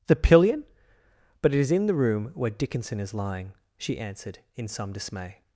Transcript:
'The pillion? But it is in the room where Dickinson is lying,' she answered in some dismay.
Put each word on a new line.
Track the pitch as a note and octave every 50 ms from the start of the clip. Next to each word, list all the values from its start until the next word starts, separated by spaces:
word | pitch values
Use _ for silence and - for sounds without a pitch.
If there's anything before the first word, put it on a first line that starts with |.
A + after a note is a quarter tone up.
| _
'The | - D#3+
pillion? | D#3 - - E3 E3 F3+ G#3+ C#4+ D4+ D4 - _ _ _ _ - _ _ _ _ _ _ _ _ _
But | - C#3 C#3
it | C#3+
is | C#3 B2+
in | E3 F#3+ G#3
the | G#3 F#3+
room | D3 C3 A2+ G#2+ G#2 G#2+ A#2+ -
where | - B2+ A2+
Dickinson | G#2+ - C#3 - - B2+ A2+ - A#2 G2+
is | G2+ F#2 A2+
lying,' | G#2+ G2 G2 F#2+ F#2 F#2 F#2+ - _ _ _ _
she | _ - - C3
answered | C3 A2+ G2+ G2 - - G#2 F2+ - _ _ _
in | - A#2
some | G#2 - - G#2 G2 F#2+
dismay. | G2+ - - G#2+ F#2+ F#2 F2+ F#2+ _ _ _ _